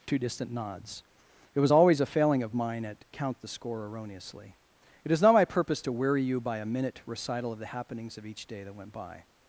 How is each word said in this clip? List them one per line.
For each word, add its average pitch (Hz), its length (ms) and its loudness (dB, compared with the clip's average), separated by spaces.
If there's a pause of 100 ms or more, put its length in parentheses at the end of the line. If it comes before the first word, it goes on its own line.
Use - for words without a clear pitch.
Two 139 140 0
distant 120 320 -4
nods. 107 520 -8 (500)
It 143 60 0
was 139 140 6
always 160 280 8
a 135 60 4
failing 151 380 2
of 107 100 -6
mine 117 320 -2
at 107 260 -12
count 135 300 -6
the 107 60 -12
score 113 360 -8
erroneously. 104 720 -12 (460)
It 151 80 0
is 160 100 4
not 220 120 8
my 196 120 8
purpose 160 360 -2
to 135 100 -4
weary 135 300 0
you 127 180 0
by 117 180 -4
a 107 80 -6
minute 127 400 -4
recital 120 460 -6
of 107 80 -10
the 107 80 -10
happenings 117 500 -10
of 107 80 -14
each 107 200 -12
day 101 180 -12
that 101 120 -14
went 101 160 -16
by. 90 320 -14 (240)